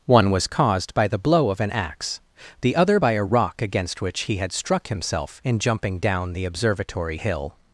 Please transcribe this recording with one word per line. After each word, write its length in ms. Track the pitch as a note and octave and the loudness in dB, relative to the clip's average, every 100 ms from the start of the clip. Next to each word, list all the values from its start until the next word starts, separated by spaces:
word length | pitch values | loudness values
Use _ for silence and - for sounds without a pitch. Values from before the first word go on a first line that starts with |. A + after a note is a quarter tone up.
One 260 | - B2 G2 | 6 6 6
was 160 | F#2+ - | 2 0
caused 460 | - C3 F#2 - | 2 2 2 -2
by 140 | - G#2 | 0 0
the 100 | G#2 | 0
blow 320 | C#3 E3 B2 | 2 2 2
of 120 | F#2+ | 0
an 100 | G#2 | -2
axe, 480 | A2+ E2 - - - _ _ - - | -2 -6 -8 -10 -10 _ _ -20 -2
the 140 | B2 | 0
other 240 | E3 F#3 G#3 | 2 4 4
by 160 | C3 | 2
a 120 | A2 | 2
rock 360 | G2 A#2+ G2 - | 2 2 2 -2
against 400 | G#2+ G#2 F2+ - | -4 -2 -4 -4
which 200 | F#2+ - | -6 -4
he 160 | - G2+ | -4 -2
had 160 | F#2+ | -2
struck 340 | - - F#3 - | -6 -2 -2 -2
himself 560 | G2 - E2+ C#2+ - | -6 -2 -4 -6 -6
in 160 | C3 A2+ | -2 0
jumping 400 | B2 A2+ G#2 F#2 | 0 -2 -4 -2
down 340 | G#2 F#2 F2+ | -2 -2 -4
the 120 | F2 | -4
Observatory 720 | F#2 E2+ A2+ F#2+ G2 - E2 | -6 -2 0 0 -4 -6 -6
hill. 400 | D#2+ A2 D#2+ C#2 - _ | -4 -4 -4 -6 -12 _